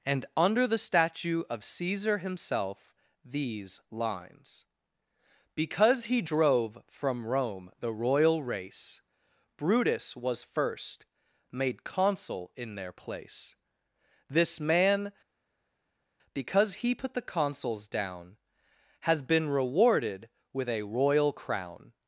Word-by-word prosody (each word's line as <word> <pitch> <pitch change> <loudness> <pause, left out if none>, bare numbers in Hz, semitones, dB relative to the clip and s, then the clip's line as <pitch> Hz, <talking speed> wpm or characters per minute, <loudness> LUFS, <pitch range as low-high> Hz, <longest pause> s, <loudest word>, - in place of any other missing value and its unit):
and 140 -1 0
under 215 +10 +4
the 225 - +2
statue 165 -3 +2
of 115 -3 -6
Caesar 200 - +1
himself 180 - -4 0.3
these 115 -8 -5
lines: 110 -5 -7 0.9
Because 220 +10 +4
he 245 +1 +1
drove 140 -8 +2
from 125 -5 -4
Rome 110 -8 -2
the 115 -1 -3
royal 145 +8 +3
race, 100 -7 -4 0.6
Brutus 215 +11 +2
was 125 -1 -3
first - - -3 0.5
made 130 0 -2
consul 185 - -1
in 120 -4 -9
their 95 -2 -8
place. - - -6 0.7
This 165 +2 +4
man, 195 +6 +4 1.2
because 195 +8 +2
he 245 +4 0
put 265 0 -7
the 250 - -3
consuls 140 - -2
down, 90 -1 -6 0.6
Has 165 -3 +2
been 160 +2 +2
rewarded 135 - +3 0.2
with 130 -2 -2
a 110 -2 -1
royal 140 +6 +3
crown. 90 -9 -7
140 Hz, 110 wpm, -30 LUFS, 115-180 Hz, 1.2 s, under